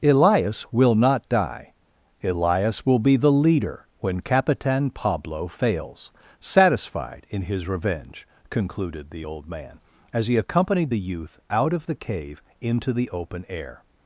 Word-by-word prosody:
"Elias 145 - +4
will 120 -1 +5
not 125 +2 +3
die, - - -2 0.5
Elias 90 +6 0
will 130 -1 +6
be 135 +4 +5
the 145 +4 +5
leader 150 +2 +2
when 90 -1 -2
Capitan 135 - +1
Pablo - - -4
fails, - - -3 0.3
satisfied 190 -4 +2
in 100 -2 -5
his 95 -2 -5
revenge," 95 -3 -5 0.2
concluded 85 -6 -5
the 80 -2 -10
old 75 -1 -10
man, 80 -5 -12 0.3
as 115 -1 0
he 120 -1 +2
accompanied 175 - +1
the 115 -3 0
youth 90 -4 -8
out 160 - +2
of 165 -2 -3
the 160 - -3
cave 75 - -8 0.2
into 120 +2 -1
the 120 0 -2
open 90 0 -8
air. - - -10
115 Hz, 145 wpm, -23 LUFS, 90-140 Hz, 0.5 s, will